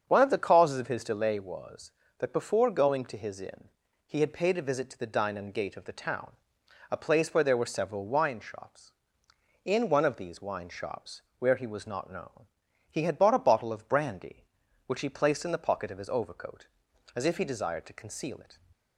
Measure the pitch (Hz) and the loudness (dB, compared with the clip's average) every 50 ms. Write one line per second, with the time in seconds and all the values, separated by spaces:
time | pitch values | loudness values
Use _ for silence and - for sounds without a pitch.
0 | _ _ 175 220 269 220 196 175 - - 175 170 170 151 139 127 120 - 123 113 | _ _ 6 6 6 6 4 -2 4 6 8 8 8 6 2 -4 -2 -2 -4 -4
1 | - - 110 104 110 110 107 101 95 92 85 76 64 - - - - - _ _ | -2 -4 -2 0 0 0 0 -2 -4 -8 -10 -10 -12 -16 -18 -18 -20 -20 _ _
2 | _ _ _ _ - - - 151 - - 208 220 247 247 185 151 143 143 139 131 | _ _ _ _ -8 -4 -4 -4 -2 2 2 4 4 4 4 4 4 4 4 0
3 | 123 - - 104 104 107 95 98 95 - - - - - _ _ _ _ _ _ | -4 -8 -10 -8 -8 -8 -8 -8 -12 -12 -12 -16 -20 -20 _ _ _ _ _ _
4 | _ _ - 143 151 143 - - 175 180 190 175 147 135 131 123 131 131 - _ | _ _ 0 0 0 0 0 0 2 2 2 0 -2 -2 -4 -4 -4 -8 -8 _
5 | 123 110 - 123 107 104 104 104 101 101 98 113 101 95 - 98 90 - 101 - | -10 -2 0 0 0 0 -2 -6 -8 -6 -4 -4 -4 -4 -6 -10 -14 -14 -14 -8
6 | - 165 135 - - - _ _ _ _ _ _ _ _ - _ - - - - | -6 -6 -6 -6 -8 -14 _ _ _ _ _ _ _ _ -20 _ -6 -6 -6 -6
7 | - - 156 160 160 160 - 170 147 139 127 120 120 - - - 98 95 104 101 | 2 2 2 2 2 2 2 2 4 4 4 4 2 -2 -2 -4 -4 -4 -4 -8
8 | 98 104 123 147 160 147 123 104 - - - - - - _ _ - - _ _ | -6 -2 0 0 0 0 -2 -8 -12 -14 -16 -16 -18 -20 _ _ -20 -20 _ _
9 | _ _ _ _ _ _ _ _ _ _ _ _ _ - 196 233 240 185 151 143 | _ _ _ _ _ _ _ _ _ _ _ _ _ 0 0 0 2 4 4 4
10 | 156 147 110 - 98 87 82 - 98 98 98 90 87 87 - - - - - - | 4 2 0 -2 -12 -12 -12 -12 -10 -8 -8 -8 -8 -12 -12 -10 -10 -10 -10 -12
11 | _ - - - _ _ _ _ 123 123 127 - 131 110 107 98 - 110 101 90 | _ -18 -20 -20 _ _ _ _ 2 2 2 2 -2 -8 -8 -10 -8 -8 -8 -8
12 | - - 92 90 - - _ - - _ _ _ _ _ _ _ _ _ _ 165 | -8 -8 -12 -12 -12 -14 _ -20 -20 _ _ _ _ _ _ _ _ _ _ -2
13 | 151 175 151 - 196 214 254 247 - 131 110 110 120 113 113 104 - _ 131 143 | -2 -2 4 4 6 6 6 6 6 6 6 6 4 -6 -8 -8 -2 _ 2 2
14 | 156 131 98 87 - - - - _ _ _ _ _ _ _ _ _ - 131 - | 2 0 -8 -10 -14 -16 -16 -20 _ _ _ _ _ _ _ _ _ -6 -4 -4
15 | - 139 - - 151 147 147 - - 175 170 - - - 98 - - 98 98 95 | -4 -6 -2 2 2 2 2 0 -2 -6 -6 -2 0 0 0 0 -2 -10 -8 -10
16 | 98 - - 127 107 - - - - - - _ - _ _ _ _ _ _ _ | -8 -4 -2 -2 -4 -4 -10 -14 -14 -16 -16 _ -20 _ _ _ _ _ _ _
17 | _ - _ 123 131 165 165 - 185 143 131 104 101 85 82 82 - - 104 - | _ -10 _ -2 0 0 0 0 -4 -4 -4 -4 -4 -4 -4 -6 -8 -12 -18 -16
18 | - 107 - - - 139 104 - - _ - _ _ _ _ _ _ _ _ | -14 -14 -12 -10 -10 -10 -10 -12 -16 _ -20 _ _ _ _ _ _ _ _